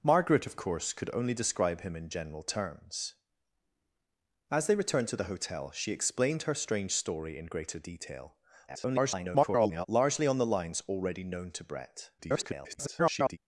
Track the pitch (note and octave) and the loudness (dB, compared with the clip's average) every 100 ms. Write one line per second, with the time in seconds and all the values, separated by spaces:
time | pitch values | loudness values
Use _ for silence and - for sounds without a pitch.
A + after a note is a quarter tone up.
0 | D3+ E3 E3+ D3 - - G2 E2 - - | 8 6 8 4 4 -6 -2 -2 -2 -4
1 | - G#2+ B2 A#2 G#2+ - F2+ E2+ F#2+ E2 | -4 0 0 0 0 4 2 2 -6 -8
2 | E2 F2 D#2 D2+ - G#2+ F#2+ D2 - - | -6 -6 -6 -6 -4 -4 -4 -8 -10 -8
3 | - _ _ _ _ _ _ _ _ _ | -8 _ _ _ _ _ _ _ _ _
4 | _ _ _ _ _ D3 D#3 G#3 F#3 C#3 | _ _ _ _ _ -2 2 2 4 2
5 | A#2 G#2 G2 F#2 - E2 C#2 - - G2+ | 0 -2 -4 -4 -4 -6 -6 -6 -4 -2
6 | - - C3 D#3+ - C#3+ - G#2 F#2+ - | -2 2 0 0 -2 -2 -2 -2 0 -2
7 | - D#2+ D#2+ C#2+ E2 E2+ D#2+ - F2 E2+ | -2 -4 -6 -8 -6 -6 -6 -10 -12 -12
8 | - C2+ C2+ _ _ - - - B2 C3 | -12 -12 -14 _ _ -20 -16 -6 0 2
9 | C3+ F#2 F2+ A2 C#3+ - G#2+ E2 F2 A2+ | 2 0 2 4 6 6 4 2 2 4
10 | C#3 - D3 C3 A#2 G2 E2+ E2+ - G2 | 4 4 2 4 2 2 0 -6 -4 -2
11 | F#2 F2+ F#2 F2+ F2+ - E2 C2+ B1+ - | -2 -2 -6 -6 -8 -10 -8 -8 -8 -16
12 | - _ E2 D#2+ - C#2 C#2 - - - | -18 _ -2 -2 -2 -8 -8 -10 -10 2
13 | E3 - C3+ E2+ | 2 4 0 0